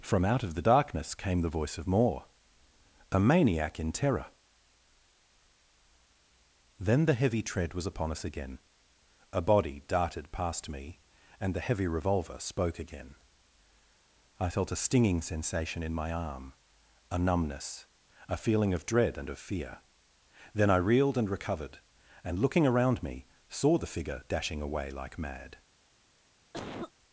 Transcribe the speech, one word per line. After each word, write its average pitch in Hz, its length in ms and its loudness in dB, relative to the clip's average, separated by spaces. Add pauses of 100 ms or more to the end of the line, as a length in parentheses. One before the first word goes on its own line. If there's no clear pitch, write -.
From 92 240 2
out 120 180 2
of 85 120 -6
the 82 80 -4
darkness 110 500 2
came 90 280 0
the 82 160 -2
voice 76 200 -4
of 80 100 -6
Moore: 92 420 2 (840)
"A 95 80 2
maniac 98 640 4
in 80 100 0
terror!" 107 360 0 (2500)
Then 117 260 4
the 143 140 2
heavy 117 240 2
tread 87 320 -2
was 87 100 -4
upon 80 280 -4
us - 100 -8
again, 69 360 -10 (760)
a 107 80 0
body 85 460 4
darted 85 440 -2
past 85 380 -4
me, 71 320 -12 (400)
and 92 120 -2
the 87 140 -4
heavy 98 200 0
revolver 85 520 -2
spoke - 400 -2
again. 69 380 -14 (1200)
I 90 100 -2
felt 92 240 -2
a 90 60 -4
stinging 101 460 2
sensation 82 600 -4
in 80 120 -4
my 80 180 -4
arm, 69 400 -8 (580)
a 90 80 -2
numbness, 87 680 0 (420)
a 87 80 -2
feeling 107 380 2
of 80 120 -4
dread 113 300 2
and 71 140 -8
of 69 80 -10
fear; 71 420 -8 (720)
then 104 160 4
I 92 80 8
reeled 127 400 4
and 107 140 0
recovered, 87 480 -6 (440)
and 87 160 -4
looking 139 280 4
around 123 360 2
me 65 220 -8 (240)
saw 156 300 2
the - 160 -6
figure 71 320 -6
dashing - 340 -4
away 71 300 -4
like 67 260 -12
mad. 65 420 -10 (1500)